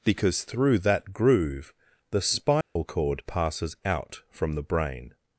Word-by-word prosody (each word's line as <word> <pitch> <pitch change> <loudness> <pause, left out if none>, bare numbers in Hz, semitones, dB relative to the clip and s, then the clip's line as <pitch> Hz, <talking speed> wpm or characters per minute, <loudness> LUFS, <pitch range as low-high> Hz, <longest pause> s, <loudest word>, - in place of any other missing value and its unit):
Because 100 -4 +2
through 130 -1 +3
that 100 +1 +1
groove 90 - +2 0.4
the 100 - 0
spinal 115 - +2
cord 70 -2 -3
passes 80 -1 -3
out - - -3
from 75 - -3
the 75 -1 -4
brain. 65 -7 -3
85 Hz, 135 wpm, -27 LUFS, 75-110 Hz, 0.4 s, through